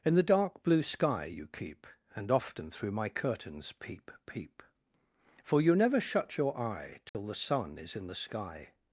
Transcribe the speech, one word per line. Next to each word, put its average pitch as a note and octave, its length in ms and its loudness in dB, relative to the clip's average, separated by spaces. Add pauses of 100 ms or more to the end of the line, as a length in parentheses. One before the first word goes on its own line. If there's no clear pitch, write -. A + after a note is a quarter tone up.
In D#3+ 120 4
the F3+ 80 6
dark G3 400 4
blue E3 180 6
sky B2 440 0
you D#2 220 -10
keep, - 380 -12 (300)
And G#2 160 -2
often F2 400 0
through G2+ 200 -4
my G#2+ 160 -2
curtains F#2+ 640 -6
peep - 380 -12 (160)
peep; - 380 -10 (800)
For D3+ 180 4
you E3+ 140 6
never A#3+ 240 4
shut - 380 -2
your C#3 200 0
eye F#2 480 -4
Till G2+ 220 -8
the G#2 80 -6
sun F2 420 -2
is D#2 180 -12
in G2 120 -6
the F2+ 100 -8
sky. F2 540 -8 (240)